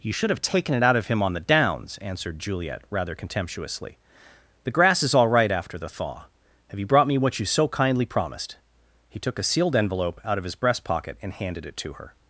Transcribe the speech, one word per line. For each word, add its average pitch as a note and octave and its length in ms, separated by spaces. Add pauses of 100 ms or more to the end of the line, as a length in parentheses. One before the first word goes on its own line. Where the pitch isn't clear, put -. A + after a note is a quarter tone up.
"You A#2+ 100
should G#3 200
have F#3 100
taken F3 340
it A#2+ 80
out B2 140
of G#2+ 120
him A2 140
on F#2+ 120
the E2+ 80
downs," G#2+ 560
answered F2+ 420
Juliet, F2 500
rather F2+ 260
contemptuously. - 840 (680)
"The C3+ 60
grass F3 320
is C#3+ 120
all A#2+ 140
right A2+ 220
after F2+ 280
the D#2+ 100
thaw. D2 380 (420)
Have G2+ 100
you G2+ 80
brought C3+ 200
me C#3 100
what C3 240
you G#2 60
so D#3 220
kindly C3 360
promised?" - 540 (500)
He - 100
took - 200
a G2+ 60
sealed D#3+ 320
envelope F#2 460
out G#2 140
of F#2+ 80
his F2+ 100
breast - 300
pocket D#2+ 380
and G2 100
handed F2+ 320
it - 140
to D2 160
her. C2+ 200 (160)